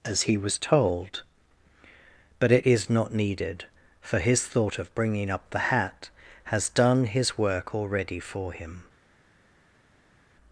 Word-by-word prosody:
as 100 -4 +1
he 110 -1 +2
was 100 0 -1
told. 95 - +1 1.2
But 125 -1 +3
it 125 +1 +6
is 120 -5 +4
not 115 -1 +1
needed, 100 -3 -3 0.4
for - - -2
his 120 0 +3
thought 110 -5 -1
of - - -9
bringing 105 -4 -1
up 90 -1 -5
the - - -3
hat - - -1 0.4
has - - -1
done 125 +1 +4
his 125 +2 0
work 95 -4 -2
already 100 -4 -4
for 95 +1 -8
him. 85 +1 -14
105 Hz, 135 wpm, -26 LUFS, 95-120 Hz, 1.2 s, it